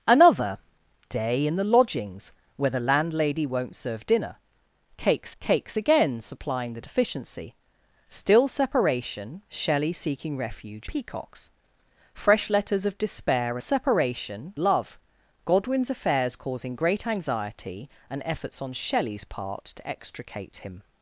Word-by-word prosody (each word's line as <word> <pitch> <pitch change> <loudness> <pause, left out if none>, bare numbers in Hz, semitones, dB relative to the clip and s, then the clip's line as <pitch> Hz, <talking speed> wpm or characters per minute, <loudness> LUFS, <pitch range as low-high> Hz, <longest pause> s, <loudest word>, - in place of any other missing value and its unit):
Another 330 +9 +8 0.5
day 120 +6 -1
in 155 +4 -1
the 195 - +1
lodgings 200 - +2 0.2
where 140 -1 +1
the 130 - -2
landlady 150 +3 +1
won't 125 -2 -4
serve 115 -3 -3
dinner, 230 0 +1 0.6
cakes - - +1
cakes - - +1
again 215 - +3
supplying 125 0 -3
the 115 - -10
deficiency. 250 - 0 0.5
Still 235 +7 +6
separation, 170 - 0
Shelley 155 0 0
seeking 150 -3 +1
refuge 110 -2 -9
Peacock's. 285 -6 -6 0.6
Fresh 205 0 +4
letters 205 -1 +1
of 200 -1 -3
despair 125 - 0
separation 135 - 0
love, 195 +4 +1 0.5
Godwin's 250 +9 +2
affairs 130 - 0
causing 130 -1 -6
great 175 - 0
anxiety 115 - -4 0.2
and 135 +1 -7
efforts 160 -3 -4
on 130 -1 -7
Shelley's 105 -4 -1
part 100 0 -9
to - - -3
extricate - - -4
him. 95 0 -13
145 Hz, 120 wpm, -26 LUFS, -, 0.6 s, Another